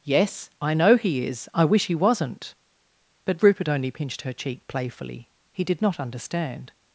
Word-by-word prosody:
"Yes, 155 +8 +1
I 150 +1 -1
know 185 +10 +7
he 165 - -1
is. 125 -3 -7
I 165 - +5
wish 205 +4 +4
he 175 - 0
wasn't." 210 +8 0 0.7
But 185 -2 -2
Rupert 200 -6 +6
only 135 -3 -1
pinched 140 -3 -7
her 130 - -6
cheek 130 0 -8
playfully. 65 - -8 0.2
He 185 - -3
did 180 +2 -2
not 205 -5 +1
understand. 130 - -6
155 Hz, 175 wpm, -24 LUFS, 130-185 Hz, 0.7 s, know